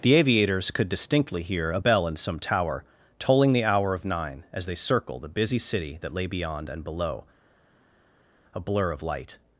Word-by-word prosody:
The 130 +4 +7
aviators 105 - +4
could - - -1
distinctly 140 - +2
hear 85 -2 -3
a 95 - -2
bell 95 -2 +3
in 80 - -5
some 75 - 0
tower - - -2 0.3
tolling 135 +1 +5
the 120 -3 +3
hour 100 -2 +2
of 90 -1 -6
nine 80 -7 -5
as 95 - -5
they 90 -2 -6
circled 65 -5 +1
a - - -11
busy 110 +9 0
city 80 -10 0
that - - -9
lay 90 0 -4
beyond 80 -5 -6
and 80 -2 -10
below, - - -6 1.3
a - - -7
blur 100 -2 -1
of 75 - -11
light. - - -7
95 Hz, 190 wpm, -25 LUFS, 80-110 Hz, 1.3 s, The